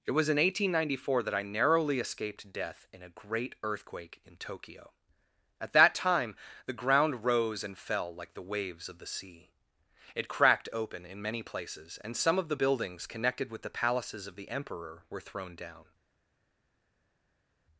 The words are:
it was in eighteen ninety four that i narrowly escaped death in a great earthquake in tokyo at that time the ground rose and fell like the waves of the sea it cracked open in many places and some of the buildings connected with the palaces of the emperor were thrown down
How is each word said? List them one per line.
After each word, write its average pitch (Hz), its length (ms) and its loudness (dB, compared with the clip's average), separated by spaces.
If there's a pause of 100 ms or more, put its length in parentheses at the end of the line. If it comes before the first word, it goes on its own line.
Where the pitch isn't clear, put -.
it - 60 0
was 147 180 4
in 147 100 4
eighteen 185 320 2
ninety 156 300 0
four 131 220 2
that 101 120 0
i 101 80 2
narrowly 139 560 2
escaped 107 520 -6
death 90 400 -6
in 90 120 -14
a 90 60 -12
great 110 520 -4
earthquake 95 640 -6
in 90 140 -20
tokyo 87 540 -10 (680)
at - 140 -6
that 156 200 10
time 143 420 0 (300)
the 127 80 -4
ground 135 500 4
rose 117 400 2
and 98 140 -8
fell 92 360 -2
like 87 200 -10
the 101 80 -8
waves 92 480 -4
of 87 80 -12
the 82 80 -16
sea 87 460 -12 (640)
it 117 120 -2
cracked 131 460 6
open 107 320 -4
in 98 160 -10
many 110 220 -4
places 85 600 -8
and 117 140 -6
some 170 220 4
of 165 100 -4
the 151 60 2
buildings 120 540 0
connected 120 440 -2
with 110 120 -8
the 104 80 -6
palaces 120 560 -2
of 92 100 -10
the 98 120 -10
emperor 87 600 -6
were 95 120 -6
thrown 92 360 -8
down 82 320 -12 (1900)